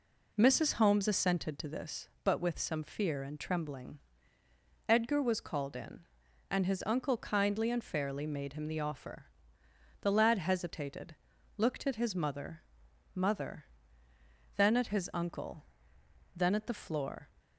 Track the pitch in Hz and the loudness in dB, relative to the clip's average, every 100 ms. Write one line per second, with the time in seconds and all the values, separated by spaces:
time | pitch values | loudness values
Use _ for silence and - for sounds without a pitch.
0 | _ _ _ - 240 262 311 - 214 208 | _ _ _ 4 6 6 0 4 4 6
1 | 196 196 185 180 - 143 147 - 156 - | 2 0 0 0 -2 -6 -8 -6 -8 -10
2 | - _ - 151 175 - - 156 151 - | -12 _ 0 2 0 -2 -4 -4 -4 -2
3 | 196 143 139 147 - 175 151 135 131 147 | -2 -2 -6 -8 -2 -2 -2 -8 -10 -14
4 | _ _ _ _ _ _ _ _ - 233 | _ _ _ _ _ _ _ _ 2 2
5 | 233 294 247 220 - 147 139 135 113 - | 4 0 2 0 -2 -4 -2 -6 -10 -14
6 | - _ _ _ _ 196 185 190 - 247 | -18 _ _ _ _ 2 2 0 0 0
7 | 262 233 - 208 202 208 226 240 - 156 | 0 -2 0 2 2 2 0 0 -2 -2
8 | 139 139 151 143 139 143 151 156 151 151 | -2 -2 -4 -4 -4 -4 -4 -2 -2 -4
9 | - - - _ - _ _ _ - - | -10 -12 -16 _ -20 _ _ _ -20 -2
10 | 202 208 220 226 160 185 175 - 143 - | 2 6 6 4 2 0 0 -4 -6 -6
11 | 165 151 _ _ - - 233 - 277 220 | -12 -14 _ _ -16 0 0 2 -4 -2
12 | 233 180 151 143 143 160 _ - - _ | -2 0 -2 -2 -10 -12 _ -20 -20 _
13 | _ 185 185 214 135 151 - - - - | _ -2 0 0 -4 -8 -16 -20 -20 -20
14 | - - - - - - 208 233 240 202 | -20 -20 -20 -20 -10 2 4 4 2 -2
15 | 175 170 175 - - 156 - _ - - | 0 -2 -2 -4 -8 -10 -16 _ -20 -20
16 | - - - 165 180 208 - 214 - 156 | -20 -20 -20 0 2 2 -2 -8 -4 -2
17 | 135 - - _ _ | -2 -6 -14 _ _